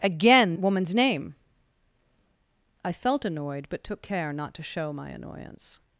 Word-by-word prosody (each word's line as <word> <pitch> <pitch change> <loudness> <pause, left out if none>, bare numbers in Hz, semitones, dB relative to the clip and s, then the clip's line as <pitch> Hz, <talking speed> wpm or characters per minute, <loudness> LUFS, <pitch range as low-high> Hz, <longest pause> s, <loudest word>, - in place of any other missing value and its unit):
Again 195 +2 +6
woman's 190 -1 0
name! 250 +3 +1 1.5
I 180 - -3
felt 255 +7 -2
annoyed, 145 -6 -6
but - - -9
took 205 - -10
care 175 -7 -5
not 150 0 -8
to 160 - -13
show 155 -2 -6
my 140 -1 -11
annoyance. - - -13
180 Hz, 140 wpm, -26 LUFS, 150-210 Hz, 1.5 s, Again